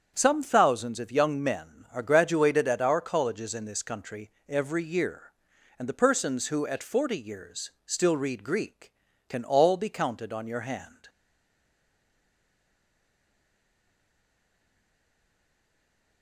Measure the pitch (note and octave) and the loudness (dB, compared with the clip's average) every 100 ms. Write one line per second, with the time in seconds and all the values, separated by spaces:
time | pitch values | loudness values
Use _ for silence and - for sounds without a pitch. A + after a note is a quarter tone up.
0 | _ - C4 D4+ C#4 A3+ E3 A#2+ A#2+ A#2 | _ 2 2 2 2 4 6 2 -4 -8
1 | A2+ C3+ D3+ C#3+ C#3 F#2+ D#2+ - - B2 | -2 2 2 0 -2 -4 -8 -20 -12 -10
2 | A2+ D#3 E3 D#3+ D3+ D3 C#3 A#2+ B2+ E3 | 4 4 4 4 4 4 0 0 2 0
3 | - E3+ B2 G#2 A2 A2+ G#2+ G2+ - A2 | 0 0 0 -4 -8 -8 -8 -8 -8 -10
4 | - G#2 G#2+ _ - C#3+ C#3 E3 D#3+ F3 | -10 -14 -16 _ -4 -2 -2 -4 -2 0
5 | B2 D2+ - _ _ _ _ _ B2 - | 0 -4 -20 _ _ _ _ _ -8 2
6 | B3+ B3+ D#3+ B2+ - D3+ D3 C3+ - A#3 | 2 2 -2 -4 -2 -2 -2 -6 -2 -2
7 | D4 F#3 G#2 G2 - - - _ - - | 0 -4 -8 -12 -12 -14 -14 _ -8 0
8 | F3+ D3+ C3+ A#2 G#2 G3+ C3+ _ - _ | 2 2 -2 -4 -4 -4 -4 _ -20 _
9 | _ _ _ B2 A#2 C#3 E3 F#3 G#3+ - | _ _ _ -8 2 6 6 4 -4 -2
10 | D3 A2+ A2 A2+ A2 A#2+ A#2+ A2+ F2 _ | -4 -4 -8 -8 -6 -8 -6 -10 -12 _
11 | - _ _ _ _ _ _ _ _ _ | -20 _ _ _ _ _ _ _ _ _
12 | _ _ _ _ _ _ _ _ _ _ | _ _ _ _ _ _ _ _ _ _
13 | _ _ _ _ _ _ _ _ _ _ | _ _ _ _ _ _ _ _ _ _
14 | _ _ _ _ _ _ _ _ _ _ | _ _ _ _ _ _ _ _ _ _
15 | _ _ _ _ _ _ _ _ _ _ | _ _ _ _ _ _ _ _ _ _
16 | _ _ | _ _